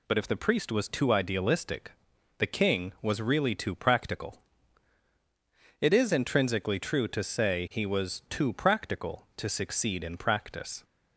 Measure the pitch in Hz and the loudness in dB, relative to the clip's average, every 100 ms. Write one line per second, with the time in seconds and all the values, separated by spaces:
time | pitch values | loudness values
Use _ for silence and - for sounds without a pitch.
0 | _ 107 - 104 - 233 - 107 - - | _ 0 0 0 2 0 0 -2 -2 0
1 | 135 104 92 95 95 165 - - - _ | 4 4 4 0 2 0 0 -8 -10 _
2 | _ _ _ _ 104 - 196 101 90 - | _ _ _ _ -4 2 2 2 -4 -4
3 | 110 107 113 147 135 104 - 90 - 123 | -2 -2 0 2 0 -2 -4 0 2 2
4 | - - - - _ _ _ _ _ _ | 0 -8 -8 -14 _ _ _ _ _ _
5 | _ _ _ _ _ _ - _ 147 208 | _ _ _ _ _ _ -20 _ 4 4
6 | 247 156 123 147 127 113 107 98 - 147 | 4 0 2 2 2 0 0 -4 0 0
7 | 110 - 98 - 107 90 90 - 101 98 | 0 -2 -2 0 2 0 -2 -4 0 0
8 | 92 - _ - 139 - 190 214 - - | -2 -8 _ -2 -2 2 2 2 -2 -6
9 | 87 - _ - 107 - 98 - 117 92 | -4 -8 _ -8 -6 -4 -4 -4 -4 -4
10 | 82 85 - 104 - - - - _ _ | -6 -2 0 0 -2 -12 -10 -14 _ _
11 | _ | _